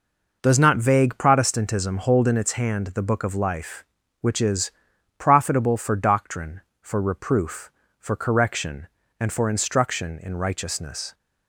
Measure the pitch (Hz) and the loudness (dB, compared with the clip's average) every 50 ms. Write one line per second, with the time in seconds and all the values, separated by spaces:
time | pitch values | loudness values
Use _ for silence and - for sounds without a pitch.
0 | _ _ _ _ _ _ _ _ - 127 127 127 151 151 139 117 117 135 135 135 | _ _ _ _ _ _ _ _ 2 2 4 6 6 4 4 4 2 4 4 4
1 | 135 127 - _ - 139 135 135 123 - - 117 107 - 113 101 92 95 95 95 | 4 2 0 _ 4 4 4 6 4 0 -2 -2 -4 -2 -2 -4 -2 -2 -4 -2
2 | - 127 127 127 120 123 117 113 104 - - - 123 117 107 101 98 92 92 104 | 2 2 4 4 4 2 0 0 -2 -4 -4 -2 -2 -2 -2 -4 -6 -4 -4 -4
3 | 98 101 110 - - 98 95 98 101 95 87 80 78 - - - _ _ _ _ | -2 -2 -2 -2 -2 -4 -2 -2 -2 -2 -4 -6 -8 -12 -16 -18 _ _ _ _
4 | _ _ _ _ - 117 - - 120 104 98 92 - - _ _ _ _ _ _ | _ _ _ _ -2 -2 0 2 2 2 2 0 -2 -6 _ _ _ _ _ _
5 | _ _ _ _ - 147 143 143 - - 143 131 113 120 120 113 - - 110 101 | _ _ _ _ 4 6 6 6 6 2 0 0 2 2 0 0 0 -2 -2 2
6 | 95 110 101 101 _ _ - 90 82 78 87 98 _ _ _ _ _ - - 104 | 4 2 2 2 _ _ -10 -10 -8 -10 -12 -14 _ _ _ _ _ -4 -4 -2
7 | 98 98 92 _ - - 135 107 85 76 - - - - _ _ _ _ _ _ | 0 -2 -2 _ -2 0 0 0 0 -2 -8 -14 -18 -20 _ _ _ _ _ _
8 | _ - 110 - - 123 113 117 117 113 - - - 82 71 69 80 _ _ _ | _ -6 -6 -4 -2 0 2 2 2 2 -2 -6 -8 -8 -10 -12 -14 _ _ _
9 | _ _ _ _ 113 107 - - 117 107 107 104 - - - 135 123 - - - | _ _ _ _ -6 -4 -2 -2 -2 0 0 -2 -4 0 0 0 0 0 -2 -8
10 | 90 82 82 78 87 95 90 90 92 95 95 - - 85 - - 85 71 69 - | -8 -8 -10 -10 -10 -8 -6 -4 -4 -4 -4 -4 -6 -8 -8 -8 -8 -10 -10 -10
11 | - - _ _ _ _ _ _ _ | -12 -12 _ _ _ _ _ _ _